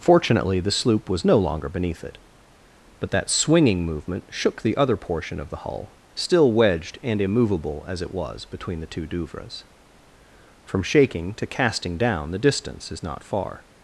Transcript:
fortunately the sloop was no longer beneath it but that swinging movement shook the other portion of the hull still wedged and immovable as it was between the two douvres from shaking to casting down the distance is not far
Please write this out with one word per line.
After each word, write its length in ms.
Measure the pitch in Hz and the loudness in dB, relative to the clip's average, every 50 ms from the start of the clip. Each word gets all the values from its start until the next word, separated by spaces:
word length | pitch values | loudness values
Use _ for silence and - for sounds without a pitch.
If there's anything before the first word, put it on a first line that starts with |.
fortunately 580 | - - 175 170 - - 120 95 - 92 95 92 | 6 6 6 6 6 4 2 2 2 2 0 0
the 120 | 90 101 | 0 0
sloop 400 | - - - 127 110 104 - - | -2 0 2 2 2 2 0 -2
was 120 | 92 85 - | -4 0 4
no 140 | 196 180 | 4 4
longer 320 | 113 92 73 76 78 73 71 | 4 4 2 -2 -4 -6 -6
beneath 340 | - 90 90 87 82 - - | -4 -2 -2 -2 -4 -6 -10
it 140 | - - - - - _ - _ _ _ _ _ _ _ _ _ - - _ | -16 -16 -16 -20 -20 _ -20 _ _ _ _ _ _ _ _ _ -20 -10 _
but 120 | - - | -6 -2
that 180 | - 95 - - | 0 -2 0 0
swinging 560 | - - - - 156 170 156 120 95 90 85 | -2 0 4 4 6 6 6 6 4 2 0
movement 380 | 82 78 76 - - 90 101 - - | -2 -4 -4 -6 -6 -6 -6 -8 -10
shook 320 | - - - 110 - - - | -10 -2 -2 -2 -2 0 -2
the 120 | 113 - | 0 2
other 220 | - 143 127 110 | 2 2 2 2
portion 420 | 92 - - 87 78 - - - 78 | -2 -2 -4 -4 -4 -4 -6 -8 -8
of 120 | 73 - | -8 -8
the 60 | - | -10
hull 380 | 71 - - - 50 - - - _ _ _ _ | -10 -8 -8 -8 -8 -10 -14 -18 _ _ _ _
still 360 | - - - 180 175 151 123 | -8 -2 2 4 6 6 6
wedged 460 | 107 113 113 104 90 80 80 - - - - | 6 6 6 6 4 2 -4 -10 -14 -8 -4
and 180 | - 107 101 | -2 0 0
immovable 640 | 98 95 101 120 120 104 101 82 73 80 73 73 - | 2 2 4 2 4 2 2 -2 -2 -6 -6 -6 -8
as 140 | 73 95 85 | -8 -6 -6
it 100 | 87 - | -6 -6
was 340 | - 90 80 - 53 - - | -4 -6 -6 -6 -8 -12 -14
between 340 | - - 90 - - 87 80 | -14 -14 -10 -8 -8 -6 -8
the 80 | 80 | -8
two 180 | - - 85 80 | -8 -8 -8 -6
douvres 580 | 78 85 87 82 71 - - - - - - - _ _ _ _ _ _ - _ - _ _ - _ - - - - - _ _ | -4 -4 -6 -6 -6 -10 -14 -14 -14 -16 -16 -18 _ _ _ _ _ _ -20 _ -20 _ _ -20 _ -20 -20 -20 -20 -20 _ _
from 200 | - - 98 92 | -4 -4 -2 -2
shaking 500 | - - 156 139 120 - 87 82 90 110 | 4 6 4 4 4 2 -6 -6 -6 -6
to 120 | - 120 | -8 -8
casting 520 | - - - 131 117 - - - 92 85 | -6 -2 -2 -2 -2 -2 -4 -6 -6 -2
down 340 | 82 117 120 104 78 73 80 | -2 0 0 0 -2 -4 -6
the 60 | 87 | -6
distance 540 | 98 123 143 131 - - - - - - - | 0 0 0 0 0 -8 -10 -12 -12 -12 -12
is 120 | - - - | -12 -10 -8
not 200 | 85 69 - - | -10 -10 -10 -8
far 420 | - - 101 92 - 50 - _ _ _ _ | -6 -4 -4 -4 -6 -10 -14 _ _ _ _